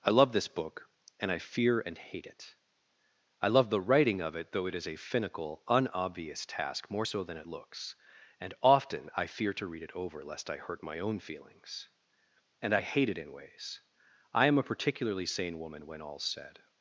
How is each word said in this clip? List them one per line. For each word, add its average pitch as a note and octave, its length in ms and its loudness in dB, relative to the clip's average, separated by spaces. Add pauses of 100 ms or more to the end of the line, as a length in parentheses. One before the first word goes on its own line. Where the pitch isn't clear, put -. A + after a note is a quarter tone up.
I - 60 4
love B2 220 8
this G#2+ 160 2
book - 420 -6 (300)
and G2+ 120 0
I F2 60 0
fear A#2+ 420 2
and F2 160 -6
hate - 300 -12
it. - 300 -18 (840)
I G2+ 80 2
love A#2 220 6
the G2+ 120 2
writing A#2 380 6
of D#2+ 160 -2
it E2 160 -6
though F#2 140 0
it F#2 80 -2
is F2 140 -4
a D#2+ 80 -6
finical E2 720 -4
unobvious F#2 800 0
task - 420 -6
more G#2 160 -2
so G#2+ 180 -4
than E2+ 140 -8
it D#2 120 -12
looks. - 500 -12 (440)
And F#2+ 220 -8
often B2 540 6
I F2 100 0
fear G2+ 280 -2
to G#2 120 -6
read E2 160 -8
it - 140 -10
over E2 280 -6
lest D2 260 -8
I D2 80 -6
hurt - 260 -10
my D#2+ 160 -6
own G#2+ 180 -2
feelings. - 720 -14 (760)
And G#2+ 140 2
I G2 60 4
hate B2+ 280 2
it F2+ 80 -4
in D2 160 -10
ways. - 480 -14 (540)
I A#2 100 6
am C#3+ 140 6
a B2+ 100 0
particularly G#2+ 560 0
sane E2+ 340 -4
woman D2+ 280 -10
when D#2 160 -10
all's D2 220 -10
said. D2 360 -8 (200)